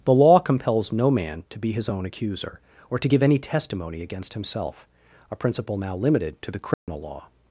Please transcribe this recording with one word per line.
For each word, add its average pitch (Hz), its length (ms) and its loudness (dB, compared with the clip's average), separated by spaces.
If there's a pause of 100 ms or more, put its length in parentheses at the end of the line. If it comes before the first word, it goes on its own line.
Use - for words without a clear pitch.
The 131 120 4
law 156 240 10
compels 123 520 0
no 120 200 2
man 82 400 -2
to - 80 -14
be 113 140 -4
his 110 140 -4
own 95 200 -4
accuser 95 560 -8 (280)
or 123 80 -4
to 143 100 -2
give 131 160 4
any 139 180 4
testimony 85 640 -4
against 95 320 -10
himself, 101 520 -6 (440)
a 107 60 -10
principle 107 400 -4
now 98 200 -6
limited 98 480 -2
to - 80 -8
the - 80 -10
criminal - 420 -6
law. 73 280 -14 (220)